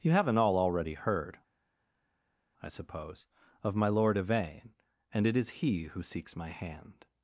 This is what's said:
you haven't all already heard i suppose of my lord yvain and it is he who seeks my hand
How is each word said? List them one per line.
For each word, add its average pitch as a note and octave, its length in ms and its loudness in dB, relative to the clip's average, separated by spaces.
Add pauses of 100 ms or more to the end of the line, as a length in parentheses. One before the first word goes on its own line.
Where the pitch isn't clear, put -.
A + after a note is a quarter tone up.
you D#3+ 100 2
haven't D#3+ 280 4
all G#2 180 6
already F2 380 2
heard E2+ 420 -2 (1300)
i - 60 -12
suppose D#2+ 580 -12 (380)
of G2+ 120 0
my G#2+ 120 4
lord G#2+ 280 4
yvain F#2 580 -2 (380)
and G#2+ 140 2
it A2+ 100 2
is B2 140 2
he F2+ 360 -2
who D#2+ 180 -8
seeks - 320 -10
my E2 140 -8
hand - 580 -12 (160)